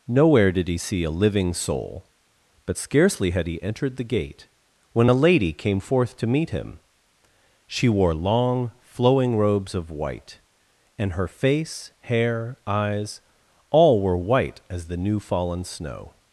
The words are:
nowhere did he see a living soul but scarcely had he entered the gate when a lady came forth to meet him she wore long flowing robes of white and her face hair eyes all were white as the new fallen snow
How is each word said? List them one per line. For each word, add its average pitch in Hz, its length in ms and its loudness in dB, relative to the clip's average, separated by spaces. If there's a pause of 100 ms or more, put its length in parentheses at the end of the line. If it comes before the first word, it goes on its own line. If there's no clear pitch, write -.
nowhere 123 440 6
did 87 160 0
he 87 100 -2
see 87 260 -2
a 78 80 -2
living 95 420 2
soul 60 540 -6 (580)
but 92 120 -4
scarcely - 540 2
had 85 160 -2
he 85 160 -6
entered 127 340 -6
the 131 80 -8
gate 101 440 -6 (440)
when 117 180 4
a 123 40 6
lady 131 400 4
came 98 280 -2
forth 127 360 -2
to 113 100 -4
meet 143 240 0
him - 300 -8 (840)
she - 220 -2
wore 95 260 2
long 120 680 -2
flowing 123 560 2
robes 104 380 0
of 85 160 -6
white 71 500 -10 (580)
and 98 140 -2
her 87 160 -4
face - 720 -4
hair 117 680 -4
eyes 104 540 -4 (500)
all 143 320 6
were 92 140 2
white 90 520 -2
as 87 200 -10
the 87 80 -6
new 101 240 -2
fallen 90 420 -4
snow 60 520 -12 (180)